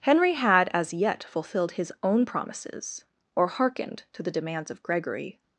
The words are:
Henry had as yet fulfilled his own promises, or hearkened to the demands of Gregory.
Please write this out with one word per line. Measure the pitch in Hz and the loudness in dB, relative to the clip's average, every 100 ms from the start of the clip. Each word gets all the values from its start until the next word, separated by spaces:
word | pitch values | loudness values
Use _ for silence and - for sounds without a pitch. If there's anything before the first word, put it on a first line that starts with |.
Henry | - 320 359 | 4 4 4
had | 311 247 185 180 | 4 6 6 6
as | 175 160 | 0 -2
yet | 170 208 - | 0 -2 -2
fulfilled | - 165 156 190 170 | -6 -6 -4 -2 -2
his | - 170 - | -4 -6 -4
own | 190 220 | 0 2
promises, | 247 - - - - - - - _ _ _ | 2 -2 -6 -10 -14 -12 -14 -16 _ _ _
or | - 180 | 0 0
hearkened | - 254 254 - - - | 2 0 0 -8 -10 -16
to | - | -8
the | 175 | -4
demands | 160 160 160 156 | -4 -4 -6 -8
of | - | -12
Gregory. | - 170 160 110 135 - _ | -4 -4 -2 -6 -8 -14 _